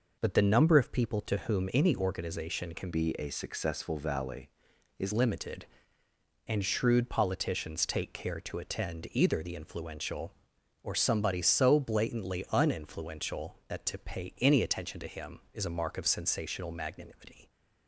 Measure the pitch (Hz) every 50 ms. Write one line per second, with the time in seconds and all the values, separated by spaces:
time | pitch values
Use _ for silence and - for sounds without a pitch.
0 | _ _ _ _ - 104 - 107 101 101 104 120 156 160 165 143 123 - - 127
1 | 120 - - 104 - - 107 98 - - 107 95 95 92 - 127 165 190 131 -
2 | 95 95 92 - 85 82 80 82 80 80 - - 90 87 85 - - 90 80 80
3 | 82 80 - - 76 71 - - - - - - - 78 76 - - - 80 76
4 | 71 76 71 69 67 65 62 65 67 _ _ _ _ _ _ _ _ _ _ _
5 | 95 98 107 113 123 120 90 - - - - - - - - - _ _ _ _
6 | _ _ _ _ _ _ _ _ _ - 113 104 98 - - - - 123 120 123
7 | 120 - - - 107 92 92 - - - 92 - - 82 80 - - - - 98
8 | 87 - _ - - 95 87 85 - - - 87 85 - - - 98 85 85 82
9 | - - - 123 165 175 - 80 82 90 85 80 82 - - 90 82 82 78 76
10 | - - 78 76 80 85 _ _ _ _ _ _ _ _ _ _ - 107 95 -
11 | - - 113 107 101 101 92 90 85 - - - 131 127 143 151 135 - 110 107
12 | 110 117 120 113 95 95 92 90 92 - - 117 151 160 113 82 87 - - 82
13 | 80 82 80 78 - - 82 76 78 82 - - _ _ - - _ - - -
14 | _ - - - 90 - - - 123 139 147 120 87 - - - 92 - - 90
15 | - - - 82 76 76 73 - _ - _ 113 101 90 85 85 82 80 - -
16 | - - - 90 82 - - - 80 - - - 90 87 85 85 80 78 - -
17 | 85 - - _ - - - - - _ _ _ _ _ _ _ _